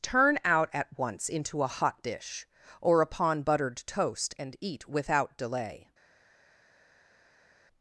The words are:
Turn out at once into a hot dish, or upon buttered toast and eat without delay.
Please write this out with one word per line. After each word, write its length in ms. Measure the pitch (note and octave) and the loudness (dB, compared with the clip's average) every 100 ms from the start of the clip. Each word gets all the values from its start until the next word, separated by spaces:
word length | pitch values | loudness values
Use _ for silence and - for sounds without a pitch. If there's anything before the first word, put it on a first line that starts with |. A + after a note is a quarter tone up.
Turn 380 | - B3+ C#4 D4 | 0 4 4 4
out 260 | F3 D#3+ D#3 | 2 2 2
at 240 | C#3+ - - | -2 -6 -4
once 320 | B2 G2 - | -6 -4 -4
into 320 | D#3+ D3 D3 | -4 -4 -2
a 60 | C3 | -2
hot 360 | - C#3+ - | 0 -2 0
dish, 460 | B2 G2 - - - _ - - | -8 -8 -10 -14 -16 _ -20 -2
or 220 | F3 E3 | 4 6
upon 400 | D#3 - E3 D#3 | 4 2 0 2
buttered 420 | C#3+ D3+ C3+ C#3 - | 2 2 0 -4 -8
toast 480 | G#3 D#3 - - - | -2 -2 -2 -8 -6
and 200 | C3+ - | -10 -8
eat 300 | G3 C3 - | -8 -8 -4
without 480 | C#3+ C#3+ D3 C3 - | -4 2 0 0 -6
delay. 520 | A#2+ B2+ G#2+ - _ _ _ _ _ _ _ _ _ _ _ _ _ _ _ _ _ _ _ _ | -6 -4 -6 -10 _ _ _ _ _ _ _ _ _ _ _ _ _ _ _ _ _ _ _ _